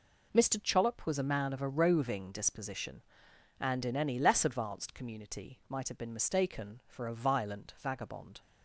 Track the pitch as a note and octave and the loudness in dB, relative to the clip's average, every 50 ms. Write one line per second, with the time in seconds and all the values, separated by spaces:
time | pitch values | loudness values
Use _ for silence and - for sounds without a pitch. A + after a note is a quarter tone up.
0 | _ _ _ _ _ _ - A3+ A#3 - - G#3+ - - - F#3 G3+ A#3 - - | _ _ _ _ _ _ 4 4 4 4 2 0 0 4 4 4 4 4 0 -2
1 | - E3 D3 C#3+ C3+ C#3 C#3+ C#3+ C#3 C#3 C3+ B2+ C#3 C#3 C3+ D3 E3 F3 F3+ D#3+ | -4 -2 0 0 0 2 2 2 0 0 -2 -2 -4 -2 4 6 6 8 8 6
2 | C3 A#2+ G#2+ G2 F#2+ F#2 G2 G#2 G#2 - - - G2+ G#2+ G2 - - - C2+ - | 4 2 -2 -4 -4 -8 -6 -2 -2 -2 -2 -2 -10 -8 -8 -6 -8 -8 -10 -14
3 | _ _ - - - - - - - _ _ _ - C3 B2+ B2+ B2 B2 A#2+ C#3 | _ _ -20 -20 -20 -20 -20 -20 -20 _ _ _ -2 0 0 0 -2 -2 0 0
4 | D#3 D3 B2 B2 C#3+ F#3 - - - D3 B2 B2+ A2 G#2 G2+ - - - _ - | 0 0 0 4 4 4 6 6 2 0 0 0 -4 -4 -6 -8 -10 -12 _ -10
5 | C3 A#2+ A2 G#2+ G#2 - - G#2 F#2+ - C3+ _ _ _ C3+ C3 B2+ - B2 - | -10 -10 -8 -10 -10 -10 -10 -10 -10 -12 -16 _ _ _ -6 -6 -6 -6 -6 -6
6 | A#2+ A#2 A2+ A2 - - - F#3 F#3+ F3+ - - G#2 G2+ G#2+ A#2+ _ - - - | -8 -8 -4 -4 -4 0 2 2 2 0 -2 -8 -8 -8 -12 -16 _ -18 -10 -8
7 | A#2+ A#2 A#2 A2+ A#2+ C3+ C3+ B2+ G#2+ G#2 G2+ G2+ F2 - - - - C#3 C3 - | -6 -6 -6 0 0 2 2 2 0 -2 -6 -8 -10 -18 -20 -8 -6 -6 -4 -4
8 | - - G#2+ G2 G#2 - - - _ _ _ _ | -8 -10 -10 -14 -12 -16 -18 -20 _ _ _ _